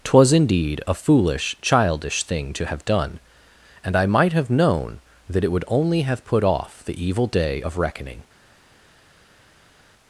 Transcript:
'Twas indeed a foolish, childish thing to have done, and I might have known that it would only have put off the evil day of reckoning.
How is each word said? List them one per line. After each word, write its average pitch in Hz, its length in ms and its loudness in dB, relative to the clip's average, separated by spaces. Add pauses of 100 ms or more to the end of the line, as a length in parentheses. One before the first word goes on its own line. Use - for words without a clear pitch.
'Twas 131 300 6
indeed 92 540 2
a 92 60 -2
foolish, 95 680 2
childish 80 640 0
thing 73 300 -6
to 82 120 -6
have 80 180 -8
done, 85 360 -2 (640)
and 92 120 -2
I 95 100 2
might 135 260 2
have 147 180 -2
known 90 500 0 (280)
that 90 160 0
it 87 80 0
would 90 160 -2
only 160 340 0
have 131 220 -4
put 107 200 0
off - 400 -2
the 87 200 -8
evil 95 220 0
day 78 360 -2
of 80 180 -8
reckoning. 71 460 -6 (1900)